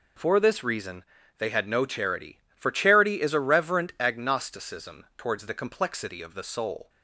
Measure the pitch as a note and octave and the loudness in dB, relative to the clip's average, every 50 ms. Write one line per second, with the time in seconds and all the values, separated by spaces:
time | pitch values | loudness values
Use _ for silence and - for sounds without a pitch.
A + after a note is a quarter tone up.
0 | _ _ _ - - E3 F#3+ G#3 G3 A3 G#3 - - A#2+ A2+ G#2+ F#2+ F#2+ F2+ F2+ | _ _ _ -2 2 2 4 6 4 4 2 2 -2 -2 -2 -2 -4 -8 -12 -12
1 | - _ _ _ _ _ _ _ A2 A2+ A2 A2 G2 G2+ A2+ B2 C3+ B2+ - A#2 | -16 _ _ _ _ _ _ _ -4 0 0 -2 0 2 0 0 0 0 -2 -2
2 | G2+ F#2+ F2+ E2 D#2+ D#2+ - _ _ _ _ _ - C3 - - - G3 G#3 G#3 | -2 -2 -2 -4 -8 -14 -18 _ _ _ _ _ -4 -4 -2 4 6 8 8 8
3 | G3+ G#3 G#3 - D3 D3 D3+ D3+ C3+ C3 D3 E3+ D#3+ D#3+ F3+ F3 E3+ F3+ - - | 6 4 2 0 -2 0 0 0 2 4 4 4 4 2 -2 -2 -2 -4 -4 -2
4 | B2 B2 A#2 A#2 A#2+ C3 C#3 B2 - - - G2 - - G2 E2 - F2+ D#2 D2 | -2 0 0 0 -2 -2 -2 -2 -2 -8 -12 -14 -12 -10 -12 -12 -12 -14 -18 -18
5 | - _ _ - - A#2+ A2 G2 A2 G2+ A2 - C3+ A#2+ - - F#3 F3 - - | -20 _ _ -6 -2 -2 -2 -2 -4 -10 -8 -6 -8 -10 -4 -4 -4 -4 -4 -8
6 | - G2 F2+ F2 E2 E2 E2 F#2+ F#2 - - A#2+ A2+ G#2 E2+ G1+ - _ _ _ | -8 -8 -8 -10 -14 -12 -12 -12 -10 -8 -6 -6 -4 -4 -6 -8 -12 _ _ _